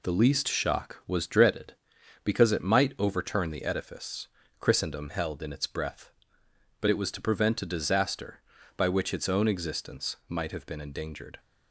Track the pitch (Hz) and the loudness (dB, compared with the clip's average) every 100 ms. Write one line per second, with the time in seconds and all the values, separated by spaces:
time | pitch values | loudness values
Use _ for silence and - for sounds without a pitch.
0 | - 87 123 143 - - - 73 - - | 0 4 4 4 -2 -2 0 -2 -4 -16
1 | - 90 - 104 113 - - - _ _ | -4 -2 2 6 6 6 -16 -20 _ _
2 | - - - 101 117 104 90 113 139 139 | -20 -6 -4 6 6 6 4 4 4 2
3 | 101 92 - 101 85 78 85 95 - - | 0 0 -2 -2 -2 -4 -4 -4 -6 -14
4 | - - - _ _ _ - 113 85 73 | -12 -12 -14 _ _ _ 2 2 0 -6
5 | 73 98 82 73 76 69 - - 76 - | -6 -4 -4 -4 -8 -8 -6 -4 -4 -6
6 | - _ _ _ _ _ _ _ 107 95 | -20 _ _ _ _ _ _ _ 0 2
7 | 95 - - 98 107 110 87 85 76 98 | -2 -4 -2 2 0 0 -4 -4 0 0
8 | 95 - - - _ - - - 92 95 | 0 -6 -12 -16 _ -20 -20 0 2 2
9 | - 87 - 95 110 92 85 - - 69 | 0 -4 0 2 2 0 -4 -6 -10 -10
10 | - - _ 85 80 85 - 78 73 71 | -10 -10 _ -6 -4 -6 -8 -8 -8 -8
11 | 80 76 - - _ _ _ | -8 -10 -14 -18 _ _ _